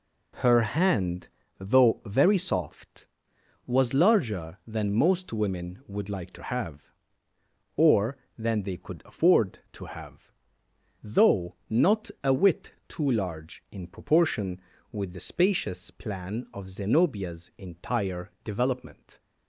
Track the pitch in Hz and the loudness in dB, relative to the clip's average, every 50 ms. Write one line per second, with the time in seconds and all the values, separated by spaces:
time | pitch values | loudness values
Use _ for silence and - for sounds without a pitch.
0 | _ _ _ _ _ _ _ - - 123 120 120 113 107 - 160 180 190 156 107 | _ _ _ _ _ _ _ -2 2 4 4 4 2 0 0 0 2 2 2 2
1 | 95 90 87 92 - _ _ _ _ _ _ _ 98 101 123 131 127 117 104 - | 0 -2 -2 -4 -8 _ _ _ _ _ _ _ -4 2 4 6 6 6 4 0
2 | _ 104 98 123 151 190 214 180 - - 110 92 80 - - - - _ _ - | _ -2 2 2 4 4 2 2 0 0 -2 -2 -2 -6 -14 -20 -20 _ _ -20
3 | - _ _ _ _ _ _ _ _ _ _ _ _ - 120 131 131 120 127 135 | -20 _ _ _ _ _ _ _ _ _ _ _ _ 0 0 2 2 2 2 4
4 | 170 208 233 202 131 110 104 90 80 82 90 _ _ 117 104 110 104 101 101 110 | 4 4 4 2 2 0 -4 -4 -6 -8 -12 _ _ -6 -4 -2 0 2 2 2
5 | 135 180 185 175 - - 117 104 107 98 95 90 87 90 92 - - - 101 104 | 2 2 2 0 -4 -6 -2 0 0 0 0 -4 -6 -8 -10 -12 -14 -8 -6 -6
6 | 98 101 101 95 87 - - - 85 - 123 127 107 85 73 73 _ _ _ _ | -4 -4 -6 -6 -6 -10 -12 -12 -8 -6 -4 -4 -4 -6 -8 -14 _ _ _ _
7 | _ _ _ _ _ _ _ _ _ _ _ _ _ _ _ - 160 160 120 101 | _ _ _ _ _ _ _ _ _ _ _ _ _ _ _ 4 4 6 6 4
8 | 101 120 143 _ _ _ _ - 110 117 113 107 95 98 90 87 _ - 90 78 | 2 -2 -6 _ _ _ _ -4 -2 0 0 0 -2 -4 -6 -6 _ -10 -10 -10
9 | - - - - 156 180 180 135 107 92 - - _ _ - - 95 - - 82 | -12 -20 -6 2 4 4 6 4 2 0 -6 -18 _ _ -14 -14 -12 -12 -10 -12
10 | 80 71 69 - _ _ _ _ _ _ _ _ _ _ _ _ _ _ _ _ | -12 -12 -14 -20 _ _ _ _ _ _ _ _ _ _ _ _ _ _ _ _
11 | - 107 107 175 226 208 131 95 85 85 _ _ _ _ 110 117 143 185 214 214 | -14 -2 2 4 4 4 4 2 -2 -6 _ _ _ _ 0 2 4 4 2 0
12 | - - - _ - 135 135 135 180 196 - - - - _ _ _ _ - - | -2 -14 -14 _ 0 0 2 4 4 2 2 2 -8 -20 _ _ _ _ -6 -2
13 | 147 139 123 107 95 87 82 80 80 85 - - _ _ - 101 90 - - - | 0 2 2 2 0 -2 -6 -8 -12 -14 -18 -20 _ _ -10 -10 -10 -10 -12 -16
14 | - - 151 170 170 - - - 101 92 90 90 _ _ _ _ _ _ - 104 | 0 2 4 4 4 2 0 -2 -2 -4 -4 -8 _ _ _ _ _ _ -6 -4
15 | 98 90 87 90 - - - - 180 208 196 - - 107 92 - - - _ _ | -4 -4 -4 -4 -4 -4 0 0 0 0 0 -2 -4 -6 -6 -6 -8 -10 _ _
16 | - 110 101 92 90 92 104 117 131 _ - 104 95 95 92 98 98 98 123 160 | -8 -6 -6 -6 -6 -4 -6 -6 -6 _ -10 -10 -10 -8 -8 -6 -2 2 2 2
17 | 180 151 120 101 92 87 85 82 - - _ - 98 90 85 _ - - 127 117 | 2 2 0 -6 -6 -6 -6 -10 -12 -16 _ -12 -10 -10 -10 _ -6 -2 -2 -2
18 | 101 95 90 90 87 - _ _ _ 110 101 104 123 135 131 - - 80 67 _ | 0 -2 -4 -6 -8 -10 _ _ _ -6 -2 0 0 0 0 -4 -6 -18 -18 _
19 | _ - - _ _ _ _ _ _ | _ -20 -20 _ _ _ _ _ _